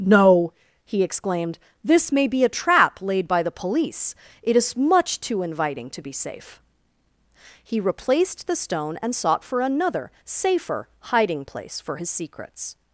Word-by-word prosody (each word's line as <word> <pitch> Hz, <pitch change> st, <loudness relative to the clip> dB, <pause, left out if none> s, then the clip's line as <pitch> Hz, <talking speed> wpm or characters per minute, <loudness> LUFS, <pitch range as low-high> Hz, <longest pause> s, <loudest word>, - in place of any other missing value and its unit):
No," 190 Hz, -4 st, +7 dB, 0.3 s
he 200 Hz, -3 st, 0 dB
exclaimed, 170 Hz, -1 st, -3 dB, 0.2 s
"this 330 Hz, 0 st, +4 dB
may 275 Hz, 0 st, +4 dB
be 260 Hz, -1 st, +1 dB
a 245 Hz, -, +6 dB
trap 345 Hz, -, +4 dB
laid 190 Hz, -2 st, -1 dB
by 175 Hz, -1 st, +2 dB
the 170 Hz, -, -3 dB
police. 210 Hz, -, -3 dB, 0.3 s
It 235 Hz, -, +1 dB
is 240 Hz, 0 st, +3 dB
much 330 Hz, +8 st, +3 dB
too 210 Hz, -7 st, -3 dB
inviting 150 Hz, -7 st, -4 dB
to -, -, -10 dB
be 140 Hz, -, -12 dB
safe." -, -, -9 dB, 1.0 s
He 225 Hz, -, -3 dB
replaced 260 Hz, -, 0 dB
the 355 Hz, -, 0 dB
stone 160 Hz, -, -4 dB
and 240 Hz, +2 st, -2 dB
sought 160 Hz, -8 st, +1 dB
for 250 Hz, -1 st, -2 dB
another, 285 Hz, +7 st, -1 dB
safer, 375 Hz, -3 st, -2 dB
hiding 205 Hz, -, 0 dB
place -, -, -10 dB
for 150 Hz, -3 st, -7 dB
his 170 Hz, +3 st, -5 dB
secrets. 165 Hz, -4 st, -8 dB
195 Hz, 160 wpm, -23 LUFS, 170-265 Hz, 1.0 s, No